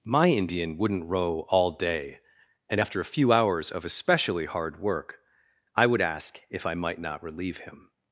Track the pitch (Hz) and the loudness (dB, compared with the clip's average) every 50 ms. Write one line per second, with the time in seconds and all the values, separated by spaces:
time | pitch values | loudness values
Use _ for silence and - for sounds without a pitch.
0 | _ 107 123 147 165 180 151 104 95 82 90 87 85 82 80 80 107 107 101 92 | _ 2 4 6 6 6 4 2 0 0 -2 -4 -4 -4 -2 0 0 0 0 -2
1 | 80 82 95 92 90 85 82 80 - - 95 92 90 87 82 - 90 85 85 78 | -2 -2 0 0 0 0 -2 -4 0 2 4 4 4 4 0 -2 -2 0 0 -2
2 | 69 69 - - _ _ _ _ _ _ _ _ _ - 107 101 107 - - 98 | -4 -8 -14 -18 _ _ _ _ _ _ _ _ _ -2 -2 0 0 -2 -2 -6
3 | 82 - - 156 139 120 113 113 113 101 90 82 76 - - 87 80 85 - - | -6 -4 0 2 4 6 6 6 4 4 0 -2 -4 -6 -8 -6 -6 -6 -6 -2
4 | - - 180 156 - - 95 85 78 76 - 87 82 80 76 80 95 104 90 78 | 2 2 2 2 2 -2 -2 -2 -4 -4 -4 -4 -4 -4 -6 -4 -4 -2 -2 -2
5 | - - - _ _ _ _ _ _ _ _ _ _ _ _ 110 117 120 120 101 | -6 -10 -20 _ _ _ _ _ _ _ _ _ _ _ _ 4 4 4 4 2
6 | 92 82 80 78 - - - - - _ 110 92 - 90 82 87 87 85 85 82 | 0 -2 -2 -4 -6 -8 -8 -14 -16 _ -10 -6 -4 -4 -2 -2 -2 -2 -4 -4
7 | 82 80 76 76 85 82 78 82 92 90 82 - - - - - - _ _ _ | -6 -8 -8 -8 -10 -10 -8 -6 -6 -6 -6 -8 -14 -16 -18 -20 -20 _ _ _
8 | _ _ | _ _